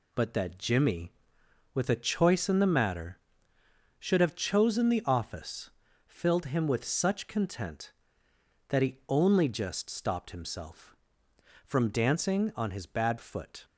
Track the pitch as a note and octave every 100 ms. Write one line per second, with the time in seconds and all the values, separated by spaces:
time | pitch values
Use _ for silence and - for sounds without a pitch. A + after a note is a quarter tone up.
0 | _ - A#2 A2 F#2 F2+ - A#2+ C#3+ F2
1 | E2+ _ _ _ _ _ _ C3+ B2 A#2
2 | - - E3+ F3+ - F#3+ G3 D3+ G#2 F2
3 | E2 - _ _ _ _ _ _ _ _
4 | - F#3 F3 - - G3+ A3+ G#3+ A#3 A#3
5 | - B2+ - E2+ - - - _ _ _
6 | _ - E3+ F3 C#3+ D#3+ D#3 B2 - -
7 | F3+ G#3 - - G3+ - F#2+ D2 - _
8 | _ _ _ _ _ _ _ C3+ C3 -
9 | - C3+ F#3 G3 D3+ A2 F#2+ - - -
10 | A#2 F2+ - F2 E2 - D#2+ - - _
11 | _ _ _ _ _ - _ C3+ A2+ A#2
12 | A#2 E3+ - F#3+ G#3+ - A2 F#2+ F2 A2+
13 | A2+ A#2 - F#2 - - -